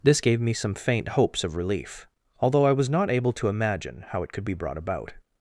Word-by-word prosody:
This 145 +1 +7
gave 115 -1 +3
me 115 -1 +1
some 105 -3 -2
faint 115 +1 -1
hopes - - +2
of 85 -3 -4
relief, 90 +2 -5 0.3
although 140 +3 +5
I 140 - +6
was 135 -1 +2
not 185 +6 +2
able 125 -1 +2
to 110 - -2
imagine 100 - -2
how - - -4
it - - -10
could 100 - -7
be 100 -4 -3
brought 75 -4 -6
about. 80 - -6
115 Hz, 235 wpm, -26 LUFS, 100-130 Hz, 0.3 s, This